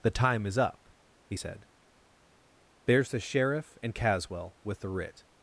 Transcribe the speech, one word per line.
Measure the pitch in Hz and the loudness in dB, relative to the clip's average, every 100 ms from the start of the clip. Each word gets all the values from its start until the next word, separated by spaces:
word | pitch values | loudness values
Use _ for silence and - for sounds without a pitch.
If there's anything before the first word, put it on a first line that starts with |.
"The | 113 | 0
time | - 127 117 | 2 2 2
is | 101 104 | 0 2
up," | 117 - - - _ _ | 2 0 -20 -20 _ _
he | _ | _
said. | 98 78 - - _ _ _ _ _ _ _ _ _ _ _ | -8 -8 -12 -18 _ _ _ _ _ _ _ _ _ _ _
"There's | - 123 120 | 2 4 4
the | 123 | -4
sheriff | - 135 131 151 - - | -2 0 2 0 -6 -8
and | 117 | -8
Caswell | - 113 95 - 87 87 - | 0 2 2 -2 -10 -10 -10
with | 104 101 | -8 -6
the | 98 | -4
writ." | 95 80 - _ _ | -6 -6 -12 _ _